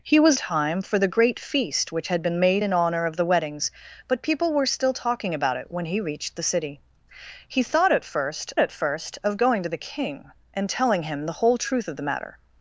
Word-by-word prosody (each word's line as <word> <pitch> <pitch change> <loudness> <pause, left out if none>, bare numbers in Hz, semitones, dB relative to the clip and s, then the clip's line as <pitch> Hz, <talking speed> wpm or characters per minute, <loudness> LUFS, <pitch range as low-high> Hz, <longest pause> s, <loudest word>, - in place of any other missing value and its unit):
He 305 - +6
was 305 -3 +7
time 165 - 0
for 205 +2 -1
the 195 -1 +3
great 230 +4 +3
feast 265 - 0
which 165 -1 -4
had 175 -3 -1
been 175 0 -1
made 185 +3 +4
in 205 -3 0
honor 170 -1 +2
of 160 -1 -4
the 175 - +2
weddings, 155 -4 +1 0.4
but 255 -2 0
people 315 +1 0
were 285 -2 +2
still 260 0 +2
talking 240 -7 -2
about 140 -5 0
it - - -10
when 175 -1 -4
he 200 +7 -2
reached 150 -4 -6
the 170 - -7
city. 155 -4 -1 0.7
He 260 - +1
thought 320 +9 +4
at - - +2
first - - -4
at - - +3
first - - -4
of 205 0 -1
going 240 -5 +3
to 170 - -5
the 165 - -5
king 285 -1 -7 0.2
and 195 0 -3
telling 215 -10 +1
him 150 -1 -5
the 165 - -6
whole 235 +2 +5
truth 245 -5 -2
of 150 - -7
the 145 - -7
matter. 140 - -5
190 Hz, 230 wpm, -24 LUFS, 165-250 Hz, 0.7 s, was